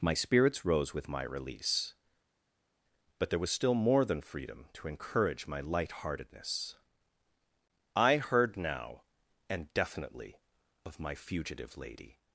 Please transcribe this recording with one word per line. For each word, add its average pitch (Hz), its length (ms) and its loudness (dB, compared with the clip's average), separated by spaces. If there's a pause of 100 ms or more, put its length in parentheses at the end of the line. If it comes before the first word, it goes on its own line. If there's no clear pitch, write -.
My 82 120 4
spirits 127 500 4
rose 78 300 2
with 73 120 -4
my 71 140 -4
release, 65 720 -4 (1200)
but - 140 0
there 85 80 0
was 92 100 0
still 127 240 2
more 120 320 4
than 82 160 -2
freedom - 520 -10
to - 140 -10
encourage 80 600 0
my 73 120 -4
light 80 320 -2
heartedness. - 840 -8 (1200)
I 123 220 8
heard 120 400 2
now 65 420 -6 (480)
and 85 240 -6
definitely - 640 -4 (500)
of 95 120 -12
my 73 160 -6
fugitive 71 600 -8
lady. - 440 -14 (160)